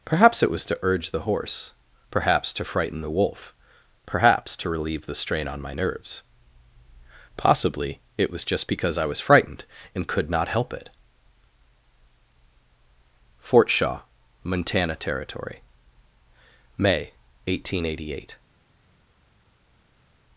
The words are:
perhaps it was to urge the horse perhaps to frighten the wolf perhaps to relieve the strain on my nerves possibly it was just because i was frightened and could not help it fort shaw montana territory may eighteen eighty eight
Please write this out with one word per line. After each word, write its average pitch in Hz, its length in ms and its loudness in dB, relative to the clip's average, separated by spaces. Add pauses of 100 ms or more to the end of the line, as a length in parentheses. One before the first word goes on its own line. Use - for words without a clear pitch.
perhaps 202 380 6
it - 80 2
was - 140 -4
to - 160 -4
urge 92 320 0
the 80 100 -4
horse - 520 -4 (380)
perhaps 90 420 2
to - 100 -4
frighten 78 380 -2
the 78 100 -4
wolf - 420 0 (520)
perhaps - 500 4
to - 140 -6
relieve 80 360 -2
the 73 80 -6
strain 76 340 -2
on 69 140 -6
my 69 140 -8
nerves - 500 -4 (1120)
possibly 73 640 0 (180)
it 98 140 0
was 85 140 -8
just - 220 -2
because 82 300 -2
i 82 80 0
was 73 140 -2
frightened - 460 2 (280)
and 92 140 -6
could 80 240 -2
not 85 160 0
help - 260 -2
it - 160 -12 (2500)
fort - 320 6
shaw 65 300 0 (440)
montana 90 520 0
territory - 680 -8 (1160)
may 90 340 2 (360)
eighteen 92 380 -2
eighty 76 260 -6
eight - 260 -12 (2000)